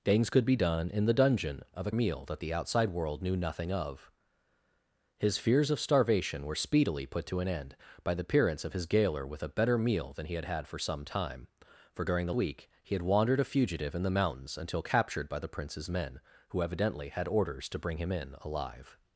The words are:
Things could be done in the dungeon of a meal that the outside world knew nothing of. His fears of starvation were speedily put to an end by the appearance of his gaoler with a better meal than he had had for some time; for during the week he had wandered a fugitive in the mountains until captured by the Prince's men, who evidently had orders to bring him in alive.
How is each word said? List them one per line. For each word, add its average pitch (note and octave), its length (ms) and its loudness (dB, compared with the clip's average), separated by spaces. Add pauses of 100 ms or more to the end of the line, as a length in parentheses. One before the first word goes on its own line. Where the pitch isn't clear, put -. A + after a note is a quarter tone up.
Things G#2+ 280 4
could B2 140 6
be C3 100 4
done E2+ 340 2
in G#2+ 160 0
the A#2 80 4
dungeon A2+ 480 2 (140)
of F#2 100 -4
a G#2 60 -2
meal G#2 360 0
that D#2+ 140 -6
the D#2+ 140 -4
outside G2+ 360 0
world D#2+ 320 -2
knew F#2 160 0
nothing E2+ 340 -2
of. D2 380 -4 (1080)
His G#2 200 0
fears C3+ 320 4
of D3+ 100 -2
starvation G#2 680 2
were D2 100 -4
speedily D#2+ 500 2
put E2 220 -4
to F2+ 120 -2
an F2+ 80 0
end E2 280 -4 (280)
by F2+ 120 0
the E2+ 80 -4
appearance G2 420 2
of E2+ 80 -6
his F2 140 -2
gaoler E2 400 2
with D2+ 160 -8
a D#2 60 -6
better A#2 280 2
meal G2+ 360 0
than D#2+ 120 -8
he E2 80 -6
had E2 120 -4
had D#2+ 220 -4
for D#2+ 120 -10
some D2 260 -4
time; C2+ 420 -6 (460)
for F#2 100 -4
during F2 220 2
the F2 80 -2
week F#2 380 -2 (120)
he - 120 -4
had F2+ 80 -2
wandered G#2+ 380 4
a C3+ 40 2
fugitive E2+ 500 0
in F2 100 0
the F#2+ 60 2
mountains D#2 460 0
until E2 260 -4
captured - 460 0
by D2 100 -4
the - 120 -6
Prince's D2+ 400 -8
men, E2 300 -4 (280)
who F2+ 140 -2
evidently E2 480 -2
had F2 180 -4
orders E2+ 400 0
to - 100 -6
bring D#2+ 200 -4
him E2+ 120 -2
in D2 300 -4
alive. C2+ 560 -8 (200)